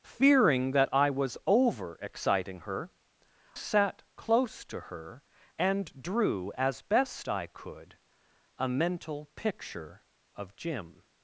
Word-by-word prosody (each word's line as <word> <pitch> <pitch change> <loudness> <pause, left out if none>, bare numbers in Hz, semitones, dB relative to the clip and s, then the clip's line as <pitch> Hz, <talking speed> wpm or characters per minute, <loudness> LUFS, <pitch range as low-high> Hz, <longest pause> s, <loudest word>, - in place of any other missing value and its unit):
Fearing 210 - +5
that 135 0 +4
I 140 +1 +5
was 135 -3 -2
over 130 - +3
exciting 95 -2 -2
her, - - -6 0.6
sat 200 -2 +1
close 230 +1 +1
to - - -8
her 90 - -13 0.3
and 190 -6 -1
drew 170 - -1
as 130 -1 -1
best 250 +5 0
I - - -2
could - - -15 0.6
a 130 - -1
mental 155 +1 -2
picture 90 - -6 0.3
of 100 -1 -11
Jim. 115 - -7
140 Hz, 120 wpm, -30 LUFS, -, 0.6 s, Fearing